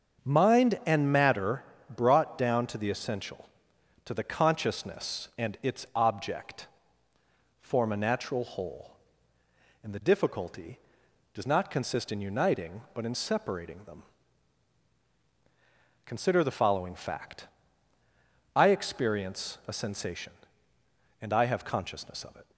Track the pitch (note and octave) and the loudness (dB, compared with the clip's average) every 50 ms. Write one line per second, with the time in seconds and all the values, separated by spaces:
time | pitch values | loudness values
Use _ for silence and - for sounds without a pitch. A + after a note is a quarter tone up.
0 | _ _ _ _ _ B2+ C#3+ D3+ F3+ G#3+ A#3 A#3+ B3+ A#3+ G3 - - E3 D#3+ D3+ | _ _ _ _ _ 2 4 6 8 8 8 8 6 4 2 0 2 2 4 4
1 | C#3+ C#3 C#3+ C#3+ C#3+ C#3 B2+ G2+ F#2+ G2 B2 C#3 - - - - - - A#2+ - | 4 4 6 6 6 6 4 4 0 -2 -2 -2 -6 -18 -20 -20 -20 -16 -4 2
2 | A#2 B2 C3+ D#3+ D3+ - - - B2+ A#2+ A#2 A#2+ A#2+ - - A2 G#2+ G2+ F#2+ - | 6 6 6 6 4 0 -2 -2 0 2 2 2 0 -2 -4 -4 -2 -2 -2 -2
3 | - - A2 G2 - - - - - - _ _ _ _ _ _ _ _ _ _ | -4 -6 -6 -6 -6 -10 -12 -14 -18 -20 _ _ _ _ _ _ _ _ _ _
4 | _ - A2+ - G#2+ - - - D#3+ D#3+ D#3+ - - A#2 G2+ - - F#2+ - - | _ -6 -6 -6 -4 -6 0 2 4 4 4 2 0 -2 -2 -2 -10 -10 -10 -10
5 | - - - - - - _ - A#2 A2 F#2+ - - C3 - - - - _ A2+ | -8 -8 -8 -10 -12 -12 _ -4 -4 -4 -4 -4 -4 -4 -4 -4 -16 -6 _ 4
6 | A2+ A#2 G#2+ G2+ G2 - F2 - - - - - - - _ _ _ _ _ _ | 4 4 2 0 -6 -6 -8 -8 -10 -14 -18 -18 -18 -20 _ _ _ _ _ _
7 | _ _ _ _ _ _ _ _ _ _ _ _ _ - - B2+ A#2 A2 G#2+ G#2 | _ _ _ _ _ _ _ _ _ _ _ _ _ -2 0 0 2 0 0 -2
8 | G#2 A2 B2 B2+ - - C#3 B2 A#2+ - - - F#2 E2 B1+ - - - - _ | 0 0 0 -2 -4 -6 -6 -6 -6 -6 -8 -8 -8 -8 -10 -14 -18 -20 -20 _
9 | _ _ _ _ _ _ _ _ _ _ _ _ _ _ _ _ - G#2+ G2+ G2+ | _ _ _ _ _ _ _ _ _ _ _ _ _ _ _ _ -12 -10 -10 -2
10 | G2+ C#3 G3+ - - C#3+ - A2 F2+ E2 - - E2 E2 - _ _ _ _ _ | 2 2 4 4 2 -2 -2 -4 -8 -8 -8 -12 -14 -14 -16 _ _ _ _ _
11 | _ _ _ _ _ _ _ - F#2+ B2+ D3 F3 F#3+ - - C#3+ A#2+ - - A#2+ | _ _ _ _ _ _ _ -8 -2 2 2 2 0 0 -2 -4 -2 0 -2 -4
12 | - - A2 G#2 G2+ G2 G2 B2 E3 G3 D3 G2 F2 E2 F2 G#2+ A#2+ - _ A#2 | -2 -4 -6 -6 -4 -4 0 0 2 2 2 0 -4 -10 -12 -14 -16 -10 _ -6
13 | A2+ A#2 A#2+ - - - A3 G#3 - - G2 F2 E2+ E2 D#2 F2+ G#2 - - F#2 | -4 -4 -4 -6 -2 -2 -2 -2 -2 -4 -6 -6 -8 -10 -14 -16 -16 -18 -18 -20
14 | - _ _ _ _ _ _ _ _ _ _ _ _ _ _ _ _ _ _ _ | -20 _ _ _ _ _ _ _ _ _ _ _ _ _ _ _ _ _ _ _
15 | _ _ _ _ _ _ _ _ _ _ _ _ _ _ _ _ _ _ _ _ | _ _ _ _ _ _ _ _ _ _ _ _ _ _ _ _ _ _ _ _
16 | _ - A#2+ A2+ - F#3+ F3+ F3+ D#3+ C3+ - - A#2 G#2 G2+ F#2+ F2+ F2+ F2+ - | _ -12 -12 -2 0 2 4 4 4 2 2 4 4 4 4 2 -2 -6 -10 -8
17 | - - E2+ D2+ - - - - - - _ _ _ _ _ _ _ _ _ _ | -6 -8 -6 -8 -10 -14 -16 -18 -18 -20 _ _ _ _ _ _ _ _ _ _
18 | _ _ _ _ _ _ _ _ _ _ _ C3+ D#3+ G3+ G3+ F#3+ - - - - | _ _ _ _ _ _ _ _ _ _ _ 4 6 6 6 2 0 -10 -4 -2
19 | C3 A2 G#2+ G2+ F#2+ F#2 F#2 - - - - - _ - G#2+ - - G#2 G2+ - | 0 0 0 -2 -4 -6 -8 -8 -10 -12 -12 -12 _ -10 -8 -6 -6 -6 -6 -6
20 | - F#2+ F2 - - - - _ - _ _ _ _ _ _ _ _ _ _ _ | -6 -6 -6 -8 -12 -14 -16 _ -20 _ _ _ _ _ _ _ _ _ _ _
21 | _ _ _ _ - G#2 G#2+ A2+ A#2+ B2 B2 G2+ - - - G#2 F#2 - - - | _ _ _ _ -4 0 2 2 4 2 0 -4 -2 -4 -4 -4 -4 -6 -12 -12
22 | - - - - - - - - - _ _ | -14 -12 -12 -14 -14 -14 -18 -20 -20 _ _